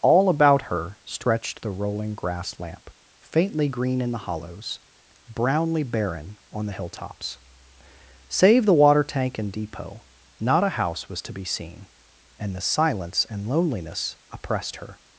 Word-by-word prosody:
All 190 +1 +7
about 145 -4 +6
her 85 +4 -5
stretched 115 -2 -2
the 110 - -4
rolling 105 +2 -4
grass 90 -3 -5
lamp, - - -11 0.3
faintly 155 -3 +1
green 130 0 -1
in 120 -1 -2
the 120 -2 -6
hollows, 85 +5 -7 0.5
brownly 155 +7 +1
barren 105 - -4
on 105 0 -5
the 105 - -5
hilltops. 85 -7 -8 0.9
Save 210 - +6
the 200 - +7
water 145 -1 +8
tank 130 -3 -3
and 105 -3 -4
depot, 105 -1 -9 0.4
not - - +3
a - - +3
house - - -3
was - - -6
to - - -10
be 95 -1 -9
seen, - - -5 0.5
and 100 -2 -5
the 90 - -8
silence 100 - +2
and 105 -1 -6
loneliness 125 - -1 0.2
oppressed - - -5
her. - - -15
110 Hz, 150 wpm, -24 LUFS, 95-145 Hz, 0.9 s, water